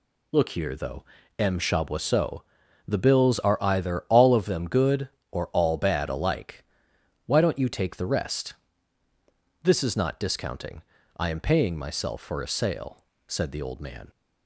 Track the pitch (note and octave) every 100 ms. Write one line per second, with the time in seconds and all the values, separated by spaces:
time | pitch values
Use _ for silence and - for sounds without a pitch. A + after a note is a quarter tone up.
0 | _ _ _ D3+ - F2 D2+ C2+ C2+ B1
1 | _ - _ - G2+ F2+ - E2+ D#2+ D#2+
2 | - A2+ D#2 - _ _ _ _ - G2+
3 | C3 C3+ B2+ A#2 G2+ G2+ G2 F#2+ F2+ F2
4 | - A2+ B2+ A#2+ G2 F2 E2+ B2+ C3+ C#3
5 | C3+ _ _ F2 E2 F2 E2 D#2+ G2 D#2+
6 | D2 C#2 F2+ C#2 - - _ _ _ _
7 | _ _ - D3 E3 C#3 B2+ - F#2 -
8 | F#2 B2+ - - - - _ _ _ _
9 | _ _ _ _ _ _ - - B2+ G#2+
10 | D#2+ - G2+ - C#2 B1+ - - _ _
11 | _ - E2+ E2 - D#3+ G#2 D#2+ C#2+ -
12 | - A1+ - D2 B1+ - G#2+ G1+ - -
13 | _ _ _ - D#2 D2 C2+ C2 D2 A1
14 | G1+ _ _ _